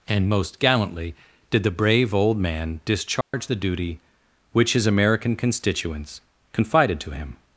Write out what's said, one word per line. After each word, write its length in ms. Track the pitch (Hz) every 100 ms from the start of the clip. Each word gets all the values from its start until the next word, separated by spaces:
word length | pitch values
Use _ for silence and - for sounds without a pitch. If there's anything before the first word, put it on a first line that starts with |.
| -
And 200 | 104 95
most 320 | 104 92 -
gallantly 560 | 131 127 95 85 85 - _ _ _
did 120 | 113
the 80 | 101
brave 420 | 85 107 117 120
old 260 | 101 104 110
man 400 | 90 80 80 80
discharge 640 | - 107 - - - 127 -
the 80 |
duty 460 | 110 95 90 87 82 _ _ _ _ _
which 200 | 113 117
his 140 | 127 107
American 480 | 101 104 110 120
constituents 840 | 110 123 110 104 87 90 76 76 - _ _ _
confided 480 | - 110 160 135 80
to 100 | -
him. 260 | 73 71 62 _